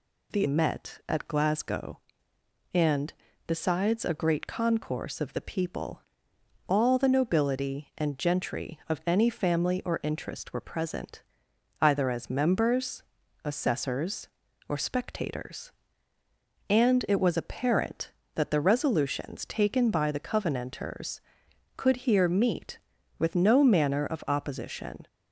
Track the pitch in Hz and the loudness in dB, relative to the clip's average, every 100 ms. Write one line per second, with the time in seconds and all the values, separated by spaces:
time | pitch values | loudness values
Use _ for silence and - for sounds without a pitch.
0 | _ _ _ 208 147 147 151 - - - | _ _ _ 0 2 2 2 -2 -10 -16
1 | - 156 - 147 151 156 - 90 - - | -4 -4 -2 0 0 0 -4 -6 -6 -12
2 | _ _ _ _ _ _ _ 180 165 143 | _ _ _ _ _ _ _ 2 2 2
3 | 147 - _ _ - 165 - 175 208 226 | -2 -10 _ _ -6 -4 -2 0 0 0
4 | - 156 160 156 - - 233 226 - 123 | -2 0 0 0 -4 -4 0 0 -2 -6
5 | - - 156 147 - - 180 - 78 - | -6 -6 -4 -4 -6 -4 -4 -4 -6 -10
6 | _ _ _ _ _ _ - 202 240 254 | _ _ _ _ _ _ -2 2 4 4
7 | 269 262 247 165 143 135 139 139 147 - | 4 2 4 2 2 0 -2 -4 -10 -4
8 | 151 135 170 180 - - 85 - - 160 | -2 0 2 2 0 -6 -8 -12 -4 -2
9 | - 180 233 - 175 170 175 180 180 170 | 2 2 2 2 0 2 0 -2 -2 -2
10 | 151 156 - - - 120 - 165 160 - | -2 -4 -6 -10 -8 -8 -6 -6 -4 -6
11 | - - _ _ _ _ _ _ 151 143 | -8 -16 _ _ _ _ _ _ 2 4
12 | 131 120 - 131 156 185 226 254 254 - | 0 -2 -2 0 2 2 2 0 -2 -12
13 | _ _ _ _ 151 - - 117 - 127 | _ _ _ _ -8 -2 -2 -2 -2 -2
14 | 175 - - _ _ _ - 143 - 247 | -4 -6 -14 _ _ _ -6 -6 -2 -4
15 | - - - - - - - _ _ _ | -6 -6 -6 -6 -10 -14 -16 _ _ _
16 | _ _ _ _ _ _ _ 208 247 254 | _ _ _ _ _ _ _ 4 4 2
17 | - 196 185 165 - - 247 185 - - | 2 2 2 0 -4 -4 0 2 0 -8
18 | - _ _ - 156 151 156 240 294 185 | -14 _ _ -4 0 2 4 2 2 2
19 | 139 - - - - - 208 247 240 170 | 0 -4 -8 -12 -8 0 0 2 2 2
20 | 151 147 - 214 196 131 123 - - - | 0 -2 -2 -2 0 -2 -4 -6 -8 -6
21 | - - _ _ _ _ _ - 262 254 | -10 -12 _ _ _ _ _ 0 0 2
22 | - 202 180 180 240 165 - - _ _ | 2 4 4 2 0 -2 -8 -18 _ _
23 | _ _ 165 175 190 262 277 185 143 143 | _ _ 0 4 4 6 6 6 4 0
24 | 147 156 - 143 - 135 - - - - | -2 -6 -2 -2 -2 -8 -8 -8 -10 -10
25 | - _ _ | -16 _ _